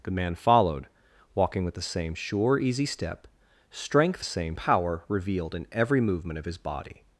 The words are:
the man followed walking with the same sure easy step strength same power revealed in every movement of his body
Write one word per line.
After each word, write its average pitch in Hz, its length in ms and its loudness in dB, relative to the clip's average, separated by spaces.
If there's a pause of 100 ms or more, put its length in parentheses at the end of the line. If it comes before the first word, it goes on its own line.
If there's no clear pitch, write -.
the 104 80 -6
man 90 240 -2
followed 90 520 4 (480)
walking 92 300 2
with 87 100 -4
the 95 60 -8
same 82 340 -4
sure 113 440 0
easy 131 260 0
step - 420 -8 (420)
strength - 540 2
same 82 340 -4
power 87 520 0
revealed 92 460 -2
in 82 180 -8
every 120 280 2
movement 85 380 -2
of 78 60 -10
his 85 140 -6
body - 460 -10 (140)